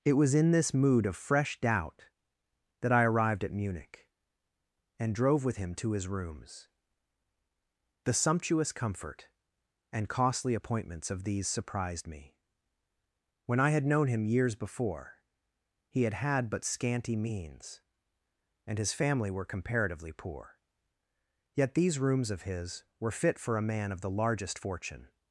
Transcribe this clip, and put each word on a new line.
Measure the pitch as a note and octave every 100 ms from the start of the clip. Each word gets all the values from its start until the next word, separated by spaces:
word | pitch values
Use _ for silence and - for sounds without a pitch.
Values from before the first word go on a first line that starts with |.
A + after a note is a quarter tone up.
It | D3
was | C3+ C#3+
in | D3 E3
this | E3+ D#3
mood | C3+ C#3 B2
of | G#2
fresh | E2+ - C#3+ C#3+ -
doubt | A#2+ G#2+ D#2+ _ - _ _ _ _ _ _ _
that | B2
I | A#2+
arrived | A#2 A2+ A2 G#2
at | G2+
Munich, | G2+ G2+ F2 - - _ _ _ _ _ _ _ _ _ _
and | A2+
drove | G#2+ C3 D3+
with | C3 A2
him | F2+
to | F2 A2+
his | G#2 F#2
rooms. | G2 F2 D2 A1+ - - _ _ _ _ _ _ _ _ _ _ _ _ _
The | -
sumptuous | A#2+ D#3+ E3+ - D#3+ D3+
comfort | - A2+ F#2 D#2 - - _ _ _ _ _ _
and | A#2 G#2
costly | - B2+ B2 B2+
appointments | A2+ - A#2 - E2+ -
of | F#2+
these | G2+ G2 F#2
surprised | - - G2+ F2+ E2+ -
me. | D2+ D2 _ _ _ _ _ _ _ _ _ _ _
When | - B2
I | C#3+
had | D3+
known | C#3 D3 C#3+
him | A#2 G#2+
years | A#2+ B2+
before, | G#2+ G2+ - A#2 D2+ C2+ - _ _ _ _ _ _ _
he | C3
had | A#2
had | G#2 C#3+ C#3 A#2
but | -
scanty | - - B2 A#2+ A#2 A2
means, | A2+ G#2 D#2 C2 - - _ _ _ _ _ _ _ _
and | - G#2+
his | G#2
family | - C#3+ C3+ G#2
were | F#2+
comparatively | F#2 G2+ F2+ A#2 G2+ E2 E2
poor. | - F2+ C#2 G#1 _ _ _ _ _ _ _ _ _ _
Yet | - C3+
these | - F3+ C#3+
rooms | C3+ C3 A2
of | F#2+
his | G2+ F2+ F2 - _ _
were | A2+
fit | - E3 -
for | - A2
a |
man | G#2+ A2 G2+
of | F2+
the | G2
largest | G2 A2+ A2+ F#2+ -
fortune. | G2+ F2+ - B1+ B1+ _ _